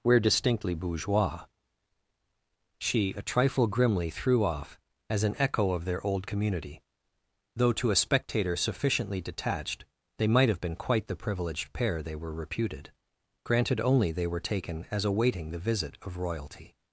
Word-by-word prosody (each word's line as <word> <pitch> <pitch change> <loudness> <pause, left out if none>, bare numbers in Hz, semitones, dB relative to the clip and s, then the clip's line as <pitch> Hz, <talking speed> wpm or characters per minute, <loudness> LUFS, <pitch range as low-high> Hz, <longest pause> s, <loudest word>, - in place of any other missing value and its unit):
"We're 120 0 +7
distinctly 110 -3 +3
bourgeois!" 90 +4 -1 1.3
she 100 -5 +1
a - - -5
trifle 125 +1 +3
grimly 105 -6 +2
threw 120 - +2
off, 75 -5 -4 0.3
as 110 -1 +1
an 105 - 0
echo 115 -9 +2
of 85 -2 -3
their 90 0 -3
old 95 -1 -1
community; 100 -5 -3 0.7
though 120 0 +3
to 115 0 +1
a 100 - +2
spectator 90 0 +3
sufficiently 100 +1 0
detached 90 - -4 0.3
they 110 -1 +2
might 130 +3 +7
have 105 -6 0
been 85 -2 -4
quite 115 0 0
the 95 -4 -5
privileged 90 -6 -4
pair 80 -2 -1
they 80 0 -7
were 80 +1 -7
reputed, 80 0 -5 0.5
granted 120 -2 +2
only 125 -8 +3
they 85 +1 -2
were 85 0 -2
taken 85 -2 -4
as 105 -1 -1
awaiting 100 -5 +1
the 85 - -6
visit 95 -7 -2
of 95 -2 -9
Royalty. 85 -5 -7
100 Hz, 155 wpm, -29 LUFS, 85-115 Hz, 1.3 s, We're